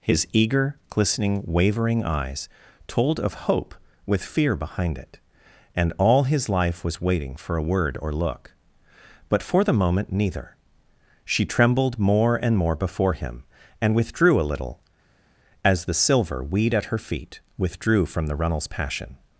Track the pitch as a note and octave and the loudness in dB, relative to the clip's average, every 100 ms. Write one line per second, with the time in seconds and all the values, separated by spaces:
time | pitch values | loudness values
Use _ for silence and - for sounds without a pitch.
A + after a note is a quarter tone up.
0 | - E2 - A2 A2 C3+ C#3 - _ - | 0 0 2 0 2 2 0 -6 _ 0
1 | G#2 - G2+ G2+ - E2+ G2 G#2+ A2+ A#2 | 0 0 0 -2 0 2 2 2 0 0
2 | G2 D2+ C2 C2+ - - - _ - - | 0 -2 -4 -10 -14 -20 -20 _ -4 0
3 | C3+ D#3 G#2 - - D#3 - - - _ | 0 0 -4 -4 -2 -2 -4 -18 -20 _
4 | - G2 - - D3 E2 D2+ - F2 C2 | -2 -2 0 0 0 -2 -4 -2 -2 -4
5 | - - _ _ _ - _ - E2+ - | -10 -20 _ _ _ -20 _ -2 -2 2
6 | G2+ C3 C3+ D3+ - F#2+ F2 E2+ E2+ - | 4 4 2 -2 0 0 0 -2 -6 -2
7 | F2+ F2+ C#2 - - E2 D#2 F#2 D#2 A#1+ | -2 -2 -4 -10 -4 -2 0 0 0 -4
8 | D#2 D2+ E2+ B1+ - _ _ _ _ - | -4 -2 -2 -4 -14 _ _ _ _ -20
9 | - - - G2+ - F3+ G#3 B2 F2 F2+ | -20 -20 -2 -2 2 2 4 4 4 2
10 | - F#2+ G2+ D2 A#1 _ _ _ _ _ | 0 0 0 -2 -12 _ _ _ _ _
11 | _ _ - - G2+ - A#2+ B2+ C3 A#2 | _ _ -6 -2 0 2 4 4 0 0
12 | G2 G#2 A#2 A#2 A#2+ G#2+ E2 D#2 F#2+ - | 2 4 2 2 2 2 2 0 -4 0
13 | F#2+ F2 C2 A#1+ - _ - _ A2 A2 | 0 0 -6 -10 -18 _ -20 _ 0 2
14 | A2+ - F3 A#2+ D2+ D2 B1+ - _ _ | 0 2 4 4 2 -4 -6 -12 _ _
15 | _ _ _ _ _ _ G2 F#2 - E2+ | _ _ _ _ _ _ 2 2 0 -2
16 | - C3 G#2 B1+ C#2+ F#2+ A2 G#2+ - A2+ | 2 2 2 -4 -2 0 2 0 -2 -6
17 | - C#2+ - - _ - F#2 - - G#2+ | -4 -8 -8 -20 _ -4 -4 -2 2 2
18 | D#2+ F2+ D#2 D2 E2 D#2 - - C#2+ - | 2 -2 -2 -2 -2 -2 -6 -8 -6 -6
19 | G#1+ B1+ _ | -10 -16 _